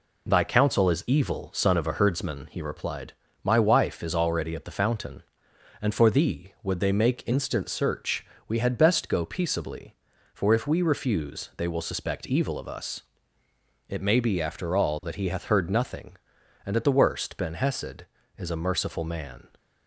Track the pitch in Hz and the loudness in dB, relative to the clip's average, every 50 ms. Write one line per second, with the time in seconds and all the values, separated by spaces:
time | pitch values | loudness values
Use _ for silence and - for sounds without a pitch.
0 | _ _ _ _ _ - 95 90 85 - - 123 139 139 - 113 95 90 85 85 | _ _ _ _ _ 2 2 2 2 4 4 4 4 4 4 4 4 4 2 0
1 | - - 135 151 127 - 80 73 85 - - - - 98 90 87 73 78 76 - | 0 0 2 2 2 0 -2 -4 -6 -10 -8 0 2 4 4 4 2 0 2 2
2 | 101 101 90 - - 85 71 71 76 80 - 90 76 76 76 - - 87 76 71 | 2 2 2 0 -6 -6 -6 -8 -10 -10 -8 -6 -6 -6 -8 -6 -6 -6 -6 -6
3 | 67 71 - _ _ _ _ _ _ 98 110 120 107 104 117 135 107 - - - | -10 -12 -16 _ _ _ _ _ _ 2 2 4 6 6 6 4 4 0 -4 -6
4 | 85 82 80 82 85 85 82 82 78 80 82 78 - - - - 101 110 120 - | -6 -2 0 2 2 2 2 0 -2 -2 -4 -6 -8 -8 -2 0 0 0 0 -2
5 | - 71 69 - - _ _ _ _ _ _ _ _ - - - 107 107 - - | -6 -10 -12 -12 -18 _ _ _ _ _ _ _ _ -20 -14 -4 -4 -2 4 6
6 | 117 113 101 135 175 123 87 73 - - _ _ - 95 95 87 101 98 98 104 | 4 6 6 4 2 2 -2 -4 -10 -20 _ _ -4 -4 -2 0 0 2 2 4
7 | 110 123 123 - - - 120 139 - - - 104 85 - - - 143 127 - - | 2 2 0 -2 -4 -2 -2 -2 0 0 -2 -2 -2 -4 -4 -2 -2 -2 -2 -4
8 | - - - - - - - - _ - 113 117 113 127 123 - 151 175 175 - | -4 -6 -6 -6 -8 -16 -20 -20 _ -4 -4 0 0 0 4 4 4 4 4 2
9 | - - 104 87 85 - - - 175 - - 90 76 78 67 - - 110 _ _ | -2 0 0 0 0 -2 -4 -4 -4 -2 -2 -4 -6 -6 -10 -10 -12 -18 _ _
10 | _ _ _ _ _ _ _ - 101 104 113 113 - 143 156 180 180 165 143 - | _ _ _ _ _ _ _ -2 2 4 4 2 2 0 0 2 2 0 0 0
11 | - 131 107 82 73 71 - - - - _ - 87 87 82 82 - - 87 - | 0 0 0 0 0 -4 -8 -12 -14 -14 _ -4 -4 -2 -2 -4 -4 -4 -8 -6
12 | - 85 76 - - - 127 165 151 92 76 69 67 76 65 50 - - - - | -4 -6 -6 -6 -4 0 0 0 0 0 -2 -6 -6 -8 -10 -10 -10 -10 -12 -12
13 | _ _ _ _ _ _ _ _ _ _ _ _ _ _ _ _ _ _ - 85 | _ _ _ _ _ _ _ _ _ _ _ _ _ _ _ _ _ _ -6 -2
14 | 92 101 107 127 117 117 98 87 78 78 - - 92 85 87 98 92 76 76 76 | 0 2 2 2 2 2 0 0 -2 -4 -4 -6 -4 0 2 2 2 2 -2 -4
15 | - 85 80 - 98 90 92 90 - - 110 101 87 80 98 117 127 - - 73 | -4 -6 -4 -2 -2 -2 -2 -4 0 2 2 2 2 2 0 -2 -2 -2 -8 -12
16 | 69 - 92 - _ _ _ _ _ _ _ _ _ 104 101 113 - 143 127 139 | -12 -16 -20 -20 _ _ _ _ _ _ _ _ _ -2 -2 2 2 2 4 6
17 | 120 76 67 - - - - - 90 80 82 101 127 139 135 - - - 69 82 | 4 4 2 -4 -10 -10 -6 -6 -6 -4 -2 -2 -2 -2 -2 -4 -8 -10 -10 -14
18 | 90 _ _ _ _ _ _ - 95 82 85 80 82 90 90 - - 98 - 87 | -18 _ _ _ _ _ _ -10 -6 -4 -4 -2 0 0 0 0 -2 -4 -4 -4
19 | 82 80 82 80 73 69 62 62 - _ _ _ _ _ _ _ _ | -4 -4 -4 -6 -6 -10 -12 -16 -20 _ _ _ _ _ _ _ _